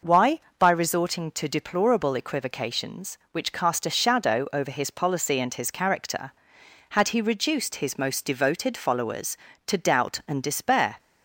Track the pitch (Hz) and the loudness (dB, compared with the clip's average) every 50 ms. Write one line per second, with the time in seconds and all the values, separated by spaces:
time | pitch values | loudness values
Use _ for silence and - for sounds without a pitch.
0 | - 165 170 180 208 269 320 - _ _ _ _ 185 175 175 165 170 160 - 175 | 4 6 6 8 8 6 2 -2 _ _ _ _ 6 6 6 4 2 0 2 0
1 | 175 175 - 175 165 156 _ - - 143 143 151 _ - - 180 196 240 247 185 | 0 0 -2 -6 -6 -6 _ -4 -4 -2 -2 -4 _ -2 -2 2 2 4 2 2
2 | 156 143 135 120 - - - 143 127 127 - - 113 117 - - - 113 - - | 2 0 -2 -2 -4 -4 -6 -4 -4 -6 -6 -6 -6 -4 -4 -6 -6 -6 -10 -10
3 | 190 - - _ _ _ _ 170 - - - - 185 170 165 - - 165 - - | -12 -12 -14 _ _ _ _ -6 -6 -6 -4 0 0 0 0 0 -4 -2 -2 2
4 | - 240 247 254 190 120 110 123 139 - - 143 135 139 127 139 139 - _ - | 2 4 2 4 2 2 2 2 0 -2 -2 -2 -4 -2 -4 -4 -6 -6 _ -2
5 | 180 180 185 165 - - 143 131 127 123 - - 123 - - - 180 190 190 - | 0 0 0 0 0 0 0 0 0 -4 -6 -6 -6 -6 -4 -2 0 0 0 -2
6 | - - - - - 143 _ _ _ _ _ - - - - - _ _ - 208 | -4 -8 -8 -8 -8 -12 _ _ _ _ _ -20 -20 -20 -20 -20 _ _ 2 2
7 | 208 - - 233 214 220 233 202 - 302 311 262 - - - - 151 135 - - | 2 2 2 0 2 0 0 0 0 -2 0 -2 -2 -6 -6 -4 -4 -4 -2 -2
8 | 135 135 131 - - - 135 123 143 135 165 - - 262 233 - - - 123 123 | -2 -2 -2 -4 -2 -4 0 2 2 2 2 0 -4 -6 -6 -2 -2 0 0 0
9 | 120 110 101 104 - - - _ - - - _ _ - - 180 _ 170 147 127 | -2 -4 -6 -6 -8 -8 -10 _ -14 -20 -20 _ _ -4 -4 0 _ 2 4 4
10 | 120 - - - - - 147 135 131 147 147 - - - 262 247 135 104 113 - | 2 0 -4 -10 -6 -4 -4 -4 -2 -4 -6 -4 0 2 2 2 2 0 -2 -10
11 | _ _ _ _ | _ _ _ _